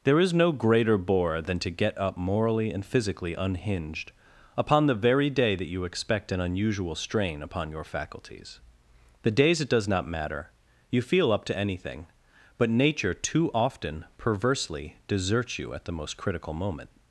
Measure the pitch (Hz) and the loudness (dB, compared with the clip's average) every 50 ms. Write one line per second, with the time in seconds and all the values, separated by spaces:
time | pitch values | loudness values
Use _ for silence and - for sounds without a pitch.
0 | _ 135 143 160 185 185 170 170 170 175 156 120 113 110 113 117 117 113 110 98 | _ 4 4 4 4 4 4 4 4 4 2 2 4 4 6 6 6 4 4 2
1 | 90 101 98 92 87 85 78 82 80 90 92 87 - 95 82 - 104 104 - - | 4 2 2 2 2 2 0 -2 -2 -2 -2 -2 -2 -4 -2 0 -2 -2 0 0
2 | 98 95 92 90 90 92 98 107 113 113 110 110 110 110 76 98 101 - - 131 | -2 -2 -2 -2 -2 0 0 2 2 2 0 0 -2 -2 -4 -4 -6 0 0 0
3 | 104 101 87 - 92 87 82 - 92 95 92 90 - 107 98 87 78 78 80 - | 0 0 -4 -4 -6 -6 -4 -2 -2 -2 -2 -2 -2 -2 -2 -2 -4 -6 -8 -10
4 | - - - _ _ - - - - - _ - - - 151 151 151 147 123 101 | -12 -14 -18 _ _ -20 -20 -20 -20 -8 _ -4 0 2 4 4 4 4 2 4
5 | 98 120 127 139 143 147 131 139 123 110 98 87 92 76 87 92 90 87 - - | 4 4 4 4 2 2 2 2 2 2 2 0 -2 -4 -4 -4 -4 -4 -6 -8
6 | - - 110 101 - - 95 92 90 87 90 95 104 110 104 98 92 85 78 - | -2 -2 -2 -2 0 -2 -2 -2 0 0 0 0 0 0 0 0 -2 -4 -4 -6
7 | - - - 110 101 87 78 73 73 69 - 92 80 78 76 78 78 - - 76 | -6 -2 0 0 0 0 -2 -6 -10 -8 -6 -6 -6 -6 -8 -10 -10 -6 -6 -6
8 | 73 - - - - - 55 50 - - - - - - _ _ _ _ _ _ | -6 -6 -12 -18 -16 -18 -18 -18 -18 -18 -20 -20 -20 -20 _ _ _ _ _ _
9 | _ _ _ _ - 120 107 120 139 160 175 156 151 120 127 117 101 104 98 90 | _ _ _ _ -2 0 4 4 4 4 4 2 0 2 2 2 2 2 0 0
10 | 76 80 82 80 78 76 76 73 76 - _ _ _ _ _ _ _ _ - 123 | 0 -4 -6 -4 -4 -4 -6 -8 -8 -12 _ _ _ _ _ _ _ _ -2 -2
11 | 117 - 180 185 175 120 104 98 - - 104 - 101 101 95 87 - 71 62 71 | 0 2 0 2 4 2 2 0 0 -4 -4 -2 -2 -2 -4 -6 -8 -10 -12 -12
12 | 87 - _ _ _ _ _ - - _ _ - 123 113 113 120 135 156 147 - | -14 -18 _ _ _ _ _ -20 -20 _ _ 0 2 2 4 4 4 4 2 0
13 | - 95 85 - - - - 156 165 147 - 113 117 135 - - - 80 76 80 | -2 -2 -2 -2 -4 0 0 2 0 2 2 0 0 0 -2 -4 -8 -8 -8 -8
14 | 82 - _ - - 120 107 98 120 123 135 - - - 82 71 73 82 - - | -12 -14 _ -4 -2 0 0 2 2 0 0 0 -2 -6 -6 -8 -8 -10 -14 -18
15 | _ - 101 98 90 92 107 123 117 - - - 71 58 62 73 _ - 87 80 | _ -2 -2 0 2 2 0 0 0 -2 -6 -8 -8 -8 -8 -10 _ -8 -6 -6
16 | 76 - - - - 104 87 82 - 80 78 80 92 101 85 71 - - _ _ | -8 -8 -10 -6 -4 -4 -4 -4 -6 -6 -4 -4 -4 -4 -4 -6 -12 -16 _ _
17 | _ _ | _ _